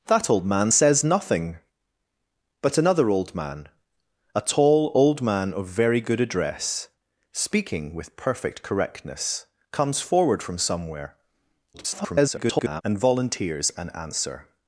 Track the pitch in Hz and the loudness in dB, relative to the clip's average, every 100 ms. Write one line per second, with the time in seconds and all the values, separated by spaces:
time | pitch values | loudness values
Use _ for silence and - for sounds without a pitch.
0 | - 220 - 107 95 98 107 - 147 143 | 2 2 4 2 2 2 4 6 6 4
1 | 151 190 - 90 82 85 _ _ _ _ | 2 0 0 -2 -2 -10 _ _ _ _
2 | _ _ _ _ _ _ 139 156 170 175 | _ _ _ _ _ _ 0 2 2 4
3 | 117 95 92 90 73 73 76 _ _ _ | 4 2 0 -6 -8 -10 -16 _ _ _
4 | _ _ _ 104 - - 143 151 151 127 | _ _ _ -4 -2 4 6 6 4 4
5 | 143 143 123 101 95 92 92 90 117 120 | 4 4 0 0 -2 -4 -4 2 2 2
6 | 113 117 120 92 76 - - - - _ | 0 -2 0 0 -4 -4 -6 -6 -10 _
7 | _ _ _ - - 208 202 85 76 82 | _ _ _ -8 -2 -2 -2 -6 -6 -10
8 | - - - 120 90 - - 98 90 - | -12 -6 -4 -2 -6 -8 -4 -2 -2 -6
9 | 76 69 - - - _ _ - 143 139 | -14 -8 -8 -8 -12 _ _ -4 -2 -2
10 | - 180 170 95 - 87 - 87 82 76 | 0 2 2 0 -4 -6 -4 -4 -6 -10
11 | 71 _ _ _ _ _ _ - - - | -12 _ _ _ _ _ _ -12 -10 -8
12 | 202 147 143 - 120 151 123 123 104 104 | -2 2 2 0 -2 0 -2 -4 -4 2
13 | 127 127 127 - 92 76 73 - 85 85 | 2 2 -2 -2 -4 -2 -4 -6 -10 -10
14 | 80 - 76 64 - _ | -10 -8 -8 -10 -18 _